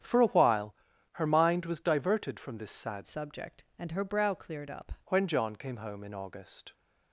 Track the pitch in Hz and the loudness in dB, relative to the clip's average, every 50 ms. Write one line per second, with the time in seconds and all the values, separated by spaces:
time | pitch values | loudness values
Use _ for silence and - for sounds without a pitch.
0 | - - - 240 247 - - 185 143 123 110 104 104 107 _ _ _ _ _ _ | -4 2 4 4 4 6 8 6 8 8 6 2 0 -6 _ _ _ _ _ _
1 | _ _ _ - 165 151 151 156 165 170 170 180 175 165 170 - _ 175 156 147 | _ _ _ -2 0 4 6 6 6 6 4 0 -2 -4 -6 -2 _ 0 0 2
2 | 127 180 214 214 - 143 120 - - 143 120 104 107 - - - - 117 104 101 | 2 0 0 0 -2 -6 -10 -8 -10 -10 -8 -8 -8 -8 -8 -6 -6 -6 -6 -6
3 | 98 - - 151 151 147 - - - - _ - _ _ _ - 175 165 165 190 | -10 -8 -8 -8 -8 -8 -8 -10 -10 -10 _ -20 _ _ _ -10 -8 -6 -4 -4
4 | 202 190 208 208 208 208 185 - - - 160 147 147 139 135 - - - - _ | -4 -2 0 0 2 2 0 -2 -6 -10 -8 -8 -8 -10 -10 -12 -10 -10 -12 _
5 | _ - 185 190 196 170 165 131 113 110 107 - - 135 123 110 107 107 104 101 | _ 0 2 2 2 4 2 2 2 0 -4 -6 -8 -8 -8 -6 -8 -8 -8 -8
6 | 101 101 104 98 98 95 - 98 95 - - - - - _ _ _ _ _ _ | -10 -8 -8 -8 -8 -8 -10 -14 -14 -14 -16 -16 -16 -18 _ _ _ _ _ _
7 | _ _ | _ _